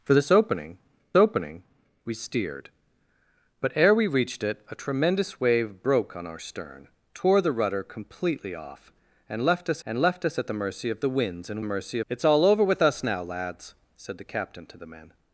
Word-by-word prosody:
For 140 - +4
this 140 +3 +3
opening 90 - +3 0.4
opening 90 - +3 0.4
we 115 - -5
steered; 115 +1 -6 0.9
but - - -1
ere 170 +6 +7
we 220 0 +4
reached 130 - -1
it 105 0 -4
a - - -10
tremendous 175 +8 -1
wave 115 -6 +1
broke 135 -7 +1
on 85 -1 -9
our 80 0 -12
stern, - - -12 0.3
tore 195 +2 +4
the 165 -4 +1
rudder 100 -5 -1
completely 110 - -6
off, 80 - -14 0.4
and 110 +3 -5
left 175 +2 +1
us 165 0 -2
and 115 +3 -4
left 180 +2 +2
us 165 - -2
at 125 - -3
the - - -4
mercy 100 +2 -4
of 110 0 -6
the 140 - +1
winds 105 -10 -3
and 110 +1 -6
mercy. 105 +3 -4
"It's 125 +4 -2
all 150 +1 +6
over 210 +3 +6
with 190 -3 +2
us 150 -5 +3
now, 95 -4 -2
lads!" 90 0 -9 0.2
said - - -11
the - - -16
captain - - -7
to - - -20
the 85 - -15
men. 80 0 -19
120 Hz, 195 wpm, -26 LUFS, -, 0.9 s, ere